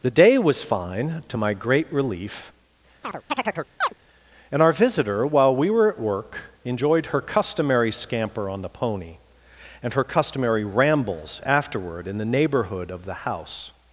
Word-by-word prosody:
The 125 - 0
day 250 - +9
was 145 - +2
fine, 115 - -4
to 125 - -6
my 105 -2 0
great 130 +11 0
relief; 115 - -4 2.0
and 150 +3 +4
our 165 - +8
visitor, 165 - +2
while 135 -3 +5
we 140 +8 +2
were 215 -1 +5
at - - -12
work, 105 -3 -4 0.2
enjoyed 145 +6 +1
her 140 -2 -1
customary 155 - +1
scamper 110 -3 -4
on 95 0 -7
the 90 - -8
pony, 95 -8 -6 0.6
and - - -5
her - - +2
customary 115 -5 0
rambles 110 - +1
afterward 100 - -1
in 100 +2 -6
the 110 - -4
neighborhood 115 - 0
of 90 +1 -12
the 95 - -10
house. - - -6
120 Hz, 145 wpm, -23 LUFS, 100-145 Hz, 2.0 s, day